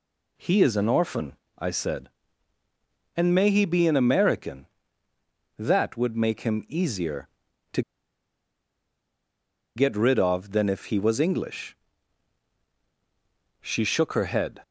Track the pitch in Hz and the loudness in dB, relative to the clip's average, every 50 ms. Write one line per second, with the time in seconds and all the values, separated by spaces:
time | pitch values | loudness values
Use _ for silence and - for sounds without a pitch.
0 | _ _ _ _ _ _ _ _ - - 180 214 185 127 98 104 101 110 123 151 | _ _ _ _ _ _ _ _ -2 0 4 4 4 4 4 2 0 2 2 0
1 | 175 - - 120 80 69 64 _ _ _ _ - - 92 87 - - 90 78 69 | 0 -2 -4 -8 -8 -8 -12 _ _ _ _ -6 -6 -6 -6 -4 -4 -4 -4 -6
2 | 64 - _ _ _ _ _ _ _ _ _ _ _ _ _ _ _ _ _ _ | -8 -16 _ _ _ _ _ _ _ _ _ _ _ _ _ _ _ _ _ _
3 | _ _ _ - 175 175 175 185 196 208 196 208 208 175 165 175 170 165 151 139 | _ _ _ 0 0 2 2 4 2 2 2 2 0 2 2 2 2 2 2 2
4 | 123 120 131 175 208 185 120 - - 82 67 67 69 _ _ _ _ _ _ _ | 2 2 2 4 2 2 0 -2 -4 -10 -10 -10 -18 _ _ _ _ _ _ _
5 | _ _ _ _ _ _ _ _ _ _ _ - 110 123 180 190 131 90 - 117 | _ _ _ _ _ _ _ _ _ _ _ -8 0 0 2 2 0 -2 -2 -2
6 | 120 120 110 113 113 113 110 - - 120 107 107 104 _ 131 170 185 147 104 92 | -2 -2 0 0 0 0 0 -2 -2 -2 -2 -2 -4 _ -4 -4 -2 -2 -2 -4
7 | 87 80 73 69 67 _ _ _ _ _ _ _ _ _ - - 123 _ _ _ | -4 -4 -4 -6 -10 _ _ _ _ _ _ _ _ _ -4 -4 -4 _ _ _
8 | _ _ _ _ _ _ _ _ _ _ _ _ _ _ _ _ _ _ _ _ | _ _ _ _ _ _ _ _ _ _ _ _ _ _ _ _ _ _ _ _
9 | _ _ _ _ _ _ _ _ _ _ _ _ _ _ _ 113 135 139 104 104 | _ _ _ _ _ _ _ _ _ _ _ _ _ _ _ 0 0 2 2 2
10 | 110 127 131 110 95 90 90 90 95 101 95 107 104 98 98 - - - 110 98 | 2 4 4 4 4 2 2 0 -4 -2 0 2 2 2 0 -2 -4 -4 -2 0
11 | 98 110 113 120 156 190 175 120 - - - - - - - _ _ _ _ _ | 0 0 0 0 -2 0 0 -2 -4 -6 -10 -14 -14 -16 -18 _ _ _ _ _
12 | _ _ _ _ _ _ _ _ _ _ _ _ _ _ _ _ _ _ _ _ | _ _ _ _ _ _ _ _ _ _ _ _ _ _ _ _ _ _ _ _
13 | _ _ _ _ _ _ _ _ _ _ _ _ _ - - - 110 - - - | _ _ _ _ _ _ _ _ _ _ _ _ _ -8 -4 -2 -2 -2 0 -2
14 | 165 - - 120 98 87 101 110 87 73 - - - _ | -2 0 0 -4 -2 -2 -2 -2 -4 -4 -8 -16 -20 _